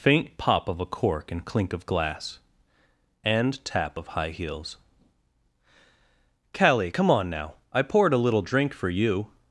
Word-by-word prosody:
Faint 145 +3 +4
pop - - +1
of - - -4
a - - -3
cork - - -2
and 85 0 -7
clink 100 -6 -2
of 90 0 -7
glass, 80 -4 -3 0.8
and 125 +5 +1
tap - - -3
of - - -9
high 80 - -3
heels: 80 - -8 1.8
"Callie, 85 - +5
come 185 - +1
on 105 - +4
now! 75 0 -7 0.2
I 125 - +3
poured 185 +4 +4
a 125 - +5
little 120 -4 +2
drink 135 +2 +1
for 95 - -3
you." 105 +2 0
110 Hz, 160 wpm, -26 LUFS, 90-135 Hz, 1.8 s, Callie